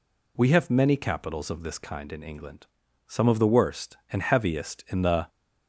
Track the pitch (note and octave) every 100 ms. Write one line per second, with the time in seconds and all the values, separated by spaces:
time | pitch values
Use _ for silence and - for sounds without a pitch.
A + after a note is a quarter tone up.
0 | _ _ _ - B2 E3+ - B2+ C#3 C#3
1 | - D#2 E2 D#2+ D2 E2 E2 - - D2
2 | D2 D2+ D2+ D2 D2 - - _ _ _
3 | _ - A#2 A2 A2 A#2+ E2 - - -
4 | _ G2+ F2+ C3 G2+ D#2 - - - F#2
5 | F2+ E2+ E2 _ _ _